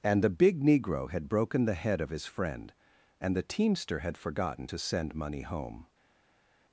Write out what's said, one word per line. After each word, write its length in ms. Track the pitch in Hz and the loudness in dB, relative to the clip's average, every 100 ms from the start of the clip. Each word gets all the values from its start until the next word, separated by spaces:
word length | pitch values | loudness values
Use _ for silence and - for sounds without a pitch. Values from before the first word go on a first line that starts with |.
And 200 | 104 104 | 4 4
the 80 | 101 | 4
big 300 | 87 185 165 | 6 4 6
Negro 500 | 143 143 101 71 67 | 6 6 4 -2 -2
had 180 | 85 73 | -6 0
broken 360 | 107 113 131 | 0 2 2
the 100 | 113 | 0
head 260 | 87 110 92 | 0 0 0
of 80 | 71 | -2
his 160 | 78 | -6
friend. 480 | - - 87 62 52 _ _ _ _ _ | -8 -4 -4 -4 -12 _ _ _ _ _
And 160 | 95 | -2
the 80 | 92 | 0
teamster 560 | - - 220 190 - 78 | -2 0 2 2 -2 -4
had 180 | 85 80 | -4 -6
forgotten 500 | 85 76 90 65 65 | -6 -2 -4 -4 -8
to 120 | 82 | -8
send 340 | - 92 78 | -4 -2 -2
money 280 | 78 76 73 | -4 -6 -6
home. 480 | 71 87 62 57 - _ _ _ _ _ _ _ _ | -6 -6 -8 -12 -18 _ _ _ _ _ _ _ _